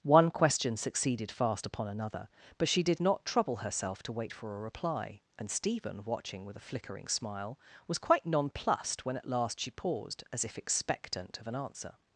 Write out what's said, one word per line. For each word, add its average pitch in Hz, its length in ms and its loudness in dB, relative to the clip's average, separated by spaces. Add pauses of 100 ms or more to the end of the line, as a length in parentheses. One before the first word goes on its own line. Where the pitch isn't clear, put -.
One 160 280 10
question 135 460 4
succeeded 113 540 -2
fast 110 360 0
upon 110 200 -4
another, 104 400 -6 (300)
but 156 120 2
she 180 140 4
did 170 180 4
not 185 240 4
trouble 143 320 2
herself 95 460 -4
to 123 100 -6
wait 113 200 -4
for 107 240 -8
a 104 60 -6
reply, 110 600 -4 (180)
and 104 120 -6
Stephen, 104 540 -2
watching 101 400 -4
with 101 100 -10
a - 60 -12
flickering - 460 -8
smile, 104 520 -4 (280)
was 170 100 -2
quite - 300 2
nonplussed - 800 0
when 127 100 -2
at - 100 -6
last 123 320 -2
she - 120 -6
paused, 110 600 -6
as 120 140 -4
if - 140 -8
expectant - 800 -4
of 110 80 -10
an 117 80 -4
answer. 131 420 -8 (180)